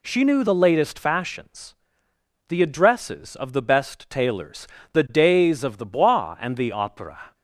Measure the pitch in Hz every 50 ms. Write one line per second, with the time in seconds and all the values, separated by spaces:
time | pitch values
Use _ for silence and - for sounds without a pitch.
0 | _ - - 240 269 277 285 277 247 196 190 180 180 180 170 156 147 - - -
1 | - 247 - 180 175 - - - - _ _ - - - _ _ _ _ _ _
2 | _ _ _ _ _ _ _ _ _ _ 170 175 180 160 131 147 180 220 247 233
3 | - - 92 73 - - - - 135 127 127 135 120 123 135 139 135 - - _
4 | - _ - 139 123 127 110 92 78 - - - - - - - - _ _ 160
5 | 143 - - 151 156 175 180 180 175 165 160 123 135 135 107 98 120 98 104 131
6 | 180 233 247 190 98 78 85 - - 120 127 120 127 117 98 107 101 104 _ -
7 | 95 78 71 - - - _ _